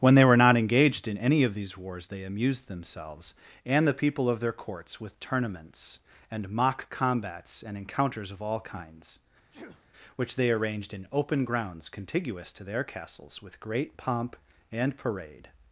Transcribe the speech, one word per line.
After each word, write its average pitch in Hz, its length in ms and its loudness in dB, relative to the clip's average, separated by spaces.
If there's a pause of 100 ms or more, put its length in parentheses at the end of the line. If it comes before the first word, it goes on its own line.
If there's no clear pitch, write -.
When 131 140 10
they 135 100 12
were 123 120 10
not 123 200 10
engaged 120 500 4
in 101 120 -4
any 139 240 4
of 113 100 0
these 98 240 -8
wars 92 300 -10
they 98 160 -8
amused 113 440 -2
themselves 80 680 -10 (320)
and 147 200 2
the 135 140 0
people 143 300 2
of 117 80 -2
their 117 120 -2
courts - 480 -12
with 107 200 -12
tournaments, 104 800 -6 (320)
and 107 180 -6
mock 123 400 0
combats 107 760 -2
and 104 140 -8
encounters 101 540 -4
of 95 100 -12
all 107 200 -2
kinds, 80 580 -14 (960)
which - 220 -4
they 123 160 2
arranged 107 400 -2
in 95 180 -12
open 143 320 0
grounds 110 460 -4
contiguous 98 640 -6
to - 100 -16
their 107 220 -4
castles - 580 -12
with 98 160 -18
great 117 400 -4
pomp 120 400 -4 (340)
and 127 240 -2
parade. 82 540 -6 (220)